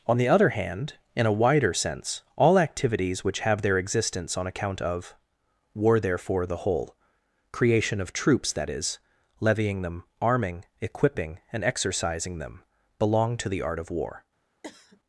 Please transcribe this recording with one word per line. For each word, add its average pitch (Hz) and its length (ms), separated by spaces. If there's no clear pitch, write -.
On 120 100
the 123 120
other 190 200
hand, 92 460
in 120 100
a 110 60
wider 113 420
sense - 480
all 165 200
activities 107 680
which - 180
have 107 200
their 98 160
existence 95 600
on 92 100
account 95 340
of 87 340
War, 110 260
therefore 92 460
the 90 180
whole 82 320
creation 113 500
of 87 100
troops, - 400
that 73 180
is - 300
levying 104 440
them, 87 200
arming, 107 440
equipping, 90 580
and 110 100
exercising 87 760
them, 60 240
belong 110 380
to - 120
the 95 120
Art 80 180
of 82 100
War. 80 360